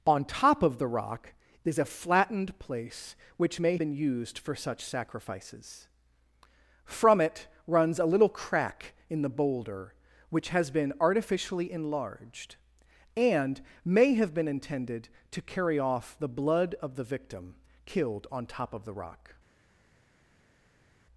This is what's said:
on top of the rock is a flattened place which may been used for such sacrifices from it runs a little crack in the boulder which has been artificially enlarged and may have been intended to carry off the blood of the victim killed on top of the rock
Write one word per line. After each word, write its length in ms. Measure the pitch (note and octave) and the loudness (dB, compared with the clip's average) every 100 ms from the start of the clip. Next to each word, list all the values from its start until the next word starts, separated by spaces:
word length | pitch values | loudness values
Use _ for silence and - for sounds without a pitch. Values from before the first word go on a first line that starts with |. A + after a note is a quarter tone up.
on 200 | - D3 | 4 4
top 380 | C#3+ - C#4 D4 | 2 4 4 6
of 160 | E3 A#2+ | 4 2
the 80 | B2+ | -2
rock 460 | A#2 G#2 A2+ - - _ _ | 0 -2 -10 -12 -20 _ _
is 140 | E3 D#3 | -2 0
a 80 | |
flattened 720 | C#3+ - E3+ F3+ G3+ G#3 F#3+ - | -2 -4 4 4 4 0 -4 -8
place 580 | - B2 A#2 - - - - - | -8 -8 -8 -14 -18 -20 -20 0
which 240 | E3 - | 0 2
may 160 | E3+ F3 | 0 2
been 160 | D#3 | 0
used 460 | C#3+ D3+ B2 A#2 - | 0 0 0 -4 -8
for 160 | - | -8
such 300 | C3+ C#3 A#2 | -6 -6 -8
sacrifices 1040 | - C3 A2+ A2+ - F#2+ - A2+ - - - _ _ _ _ _ _ _ _ _ | -6 -6 -6 -10 -10 -10 -12 -18 -18 -20 -20 _ _ _ _ _ _ _ _ _
from 360 | - - A3+ G#3 | -16 4 6 6
it 280 | D#3+ - - - - | 4 -2 -20 -20 0
runs 320 | E3 D#3+ E3 | 4 4 2
a 60 | |
little 240 | E3 G3 G#3 | 2 6 4
crack 680 | - - E3+ A#2 - - _ _ | 4 -2 0 0 -6 -20 _ _
in 120 | D#3 | -2
the 60 | C#3+ | -2
boulder 680 | B2 D3 B2+ A2+ G2 F#2 _ _ _ _ | 0 0 0 -6 -10 -12 _ _ _ _
which 200 | D#3+ - | -4 0
has 200 | F3+ D#3 | 0 0
been 220 | D3+ C#3+ - | 0 -2 2
artificially 720 | E3 G#3 G#3+ F#3 - F3+ F3+ | 2 2 0 -4 -4 -6 -4
enlarged 840 | F3 D3+ D3 A2 - A#2 - - - _ _ _ _ - - | -6 -4 -4 -6 -10 -18 -18 -18 -20 _ _ _ _ -10 0
and 440 | B3 E3 C3+ C3+ - - | 2 2 0 -4 -10 -8
may 300 | E3+ G3 C4+ | 2 6 6
have 180 | A3+ G3+ | 6 2
been 160 | D#3 D#3 | 0 -2
intended 600 | C#3 - C#3 B2 A#2 A#2+ - _ | -4 -4 -6 -4 -8 -10 -20 _
to 100 | - | -12
carry 360 | - F#3+ F3 D3 | -8 -2 0 2
off 380 | C3+ B2 - - | 0 -2 -4 -8
the 100 | C#3+ | -6
blood 460 | B2 C#3+ E3 F3+ - | -2 2 2 0 -4
of 140 | D3 | -8
the 100 | B2+ | -8
victim 520 | A#2+ C3+ - G2 F2+ - _ - | -6 -6 -8 -14 -14 -18 _ -20
killed 420 | - F#3+ C3+ G#2 - | -6 -2 -2 -4 -8
on 160 | C3 A#2 | -10 -10
top 260 | - B2 | -8 -8
of 120 | A2+ | -8
the 100 | G#2+ | -10
rock 400 | G2 E2+ - - - _ _ _ _ _ _ _ _ _ _ _ _ _ _ _ _ _ | -10 -12 -14 -20 -20 _ _ _ _ _ _ _ _ _ _ _ _ _ _ _ _ _